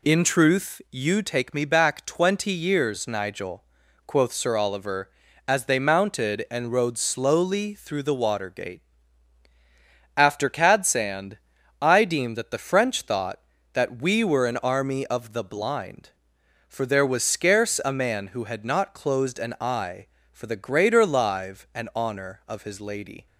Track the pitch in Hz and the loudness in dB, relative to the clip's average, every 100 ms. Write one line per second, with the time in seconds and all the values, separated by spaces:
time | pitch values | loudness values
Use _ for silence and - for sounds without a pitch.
0 | 147 160 170 - 156 190 - - - 131 | 4 4 4 4 6 4 -2 -14 -14 -6
1 | 139 202 202 139 127 147 147 165 160 - | -2 -2 0 -4 -2 -6 0 4 2 0
2 | - - 175 196 208 180 170 190 117 98 | -14 2 2 2 -4 -2 0 2 0 -4
3 | - 110 104 101 95 87 _ _ _ _ | -6 -4 -4 -6 -8 -10 _ _ _ _
4 | - 147 123 - 127 113 104 101 101 95 | -2 2 2 0 -2 0 -2 -4 -6 -8
5 | 95 _ _ _ - 135 - 131 139 165 | -8 _ _ _ -2 -2 0 0 4 4
6 | 202 - 110 104 - 120 120 123 120 117 | 2 0 -2 -2 -6 -6 -2 0 0 -2
7 | - - 131 160 185 202 208 202 - 147 | -6 0 2 4 2 -2 -4 -10 -8 -4
8 | 139 135 113 101 95 92 92 90 _ _ | -2 0 0 0 -6 -10 -12 -12 _ _
9 | _ _ _ _ _ _ _ _ _ _ | _ _ _ _ _ _ _ _ _ _
10 | _ - 143 - 139 - 170 208 185 120 | _ 4 4 4 -4 4 4 6 2 -2
11 | 104 98 98 - _ _ _ _ 151 190 | -2 -6 -10 -14 _ _ _ _ 4 4
12 | 208 160 120 110 - 117 - 190 254 - | 4 0 -2 -6 -6 -8 2 2 2 -2
13 | - 101 92 - _ _ _ 127 123 120 | -4 -2 -2 -10 _ _ _ -2 -2 -2
14 | 160 220 214 139 120 123 127 131 135 135 | 0 2 2 2 2 0 -2 0 -2 -4
15 | 135 123 113 113 98 104 107 143 95 - | -2 -4 -4 -8 -8 -6 -6 -6 -8 -16
16 | - _ _ _ _ _ _ - 131 139 | -20 _ _ _ _ _ _ -6 2 2
17 | 139 123 - - 170 208 233 - 139 135 | 4 0 0 2 4 4 2 -2 -2 -2
18 | 127 104 98 123 107 113 113 160 190 - | -2 -4 -6 -10 -8 -8 -2 -2 -2 -6
19 | 143 135 135 - 117 - 120 123 90 95 | -2 0 -2 -4 -8 -4 -4 -4 -6 -10
20 | 101 _ _ - 113 107 - 143 208 226 | -18 _ _ -16 -8 -8 -2 2 4 4
21 | 208 135 110 95 95 95 - 120 110 113 | 4 2 2 -2 -6 -14 -14 -10 -8 -4
22 | 117 101 95 95 - 107 107 101 104 104 | -4 -4 -12 -14 -12 -10 -10 -10 -10 -10
23 | 98 - _ | -10 -16 _